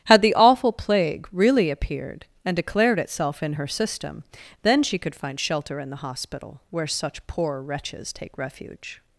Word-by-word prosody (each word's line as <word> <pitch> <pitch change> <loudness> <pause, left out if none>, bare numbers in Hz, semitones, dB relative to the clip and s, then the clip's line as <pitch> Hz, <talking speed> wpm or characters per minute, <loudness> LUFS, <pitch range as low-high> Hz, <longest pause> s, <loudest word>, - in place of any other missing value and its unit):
Had 220 -2 +10
the 220 0 +5
awful 240 +1 +7
plague 200 -8 0
really 205 - +4
appeared, 140 -1 -7 0.2
and 185 -1 -2
declared 215 +7 +2
itself 145 +1 -4
in 155 -1 -3
her 145 -1 -5
system, 220 +9 -5 0.4
then 240 +7 +5
she 210 -10 0
could 160 -4 -7
find 140 -2 -9
shelter 145 -2 -3
in 140 -2 -9
the 140 - -10
hospital 135 0 -10
where 165 -2 -4
such 150 +2 -4
poor 150 -6 -4
wretches 145 +1 -8
take - - -15
refuge. - - -11
160 Hz, 170 wpm, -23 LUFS, 145-220 Hz, 0.4 s, Had